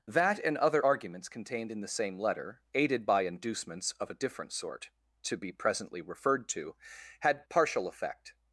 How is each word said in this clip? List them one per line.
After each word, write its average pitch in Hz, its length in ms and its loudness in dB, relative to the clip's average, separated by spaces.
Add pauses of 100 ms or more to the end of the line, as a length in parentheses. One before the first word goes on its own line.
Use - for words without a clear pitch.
That 175 320 2
and 151 180 0
other 151 280 4
arguments 104 460 2
contained 113 420 -6
in 107 100 -6
the 101 60 -6
same 98 320 -2
letter, 95 440 -2 (100)
aided 135 320 2
by 101 180 6
inducements 90 680 -4
of - 160 -6
a - 60 -10
different - 380 -4
sort, - 380 -8 (320)
to - 140 -4
be 90 140 -8
presently 98 500 0
referred 117 480 0
to, - 280 -6 (440)
had 147 280 0
partial 143 380 2
effect. - 480 -8 (180)